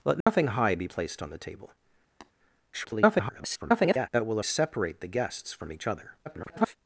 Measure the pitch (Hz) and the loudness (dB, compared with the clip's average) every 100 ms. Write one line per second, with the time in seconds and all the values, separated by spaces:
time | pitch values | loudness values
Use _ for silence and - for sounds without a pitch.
0 | - - - 202 143 113 110 87 90 - | 2 4 4 4 2 2 2 2 -2 -4
1 | 85 - 76 80 - - - _ _ _ | -6 -6 -10 -10 -12 -14 -18 _ _ _
2 | _ _ - _ _ _ _ - - 110 | _ _ -20 _ _ _ _ -12 -6 4
3 | 214 214 101 - - - - 233 175 135 | 4 4 -2 -6 -10 -8 0 4 4 2
4 | - 120 110 110 101 - 156 120 87 78 | 2 0 2 0 0 0 0 0 -2 -2
5 | 90 107 120 - - - 80 80 117 101 | -4 -2 -2 -6 -14 -12 -12 -6 -4 -4
6 | - - - - - - 214 - | -8 -18 -16 -12 -12 -2 -2 0